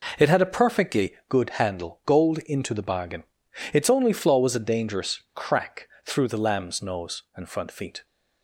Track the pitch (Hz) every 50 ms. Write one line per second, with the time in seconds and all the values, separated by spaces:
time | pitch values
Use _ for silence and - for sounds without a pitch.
0 | - - - - 151 143 175 185 185 185 - - 240 233 - - 185 - - 110
1 | 98 92 - _ _ _ 131 127 117 - - - 120 104 98 90 90 85 - _
2 | _ - 143 151 160 160 160 160 - - 147 139 127 - 117 104 95 - 95 90
3 | 87 85 90 82 - _ _ _ _ _ _ - - - - 147 143 - 247 269
4 | 254 233 202 - - 170 139 127 127 131 117 120 107 110 113 113 113 107 101 95
5 | 87 - - - _ _ _ - - - 147 127 - - _ - - _ _ _
6 | _ - - 147 135 117 120 107 107 110 104 98 92 87 85 - 101 98 92 87
7 | 85 82 - - _ _ _ - 87 - - 101 87 85 - - 101 82 _ -
8 | _ _ _ _ _ _ _ _